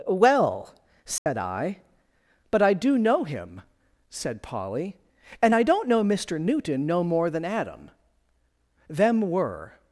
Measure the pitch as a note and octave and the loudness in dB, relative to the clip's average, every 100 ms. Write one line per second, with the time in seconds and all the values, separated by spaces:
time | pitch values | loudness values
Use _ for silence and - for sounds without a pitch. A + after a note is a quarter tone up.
0 | - F#3 A#3+ C#4 C#3+ F#2+ - _ _ _ | -2 4 6 6 2 -2 -12 _ _ _
1 | - - D3+ A2+ F#2 F#2 D#3+ G3+ _ _ | -10 -4 -2 -2 -4 -4 -6 -8 _ _
2 | _ _ _ _ _ G#3+ G3+ F#3+ B3+ C4+ | _ _ _ _ _ 2 4 4 2 2
3 | A3 D4+ G3 B2 F2 F#2 - _ _ _ | 2 0 -2 -8 -10 -16 -20 _ _ _
4 | _ - C#3+ A2 - A#2 F#2+ A#2 F#3 - | _ -10 -8 -8 -8 -8 -6 -6 -8 -12
5 | _ _ - - A3+ A3+ A#3+ F#4+ E4+ A3+ | _ _ -20 0 2 4 4 2 2 2
6 | G#3 G3+ - D#3+ E3+ D4 E3 C3+ D3 F3 | 2 0 -2 -2 0 -2 -2 -2 0 0
7 | F3 E3 E3+ D#3+ E3 G#3 A2+ - C#2+ _ | 2 0 0 -2 -4 -4 -6 -10 -20 _
8 | _ _ _ _ _ _ _ _ - D#3 | _ _ _ _ _ _ _ _ -12 0
9 | G#3+ A3+ G3+ F3+ C#3 D#2+ D#2+ - _ | 2 2 0 -2 -2 -6 -14 -20 _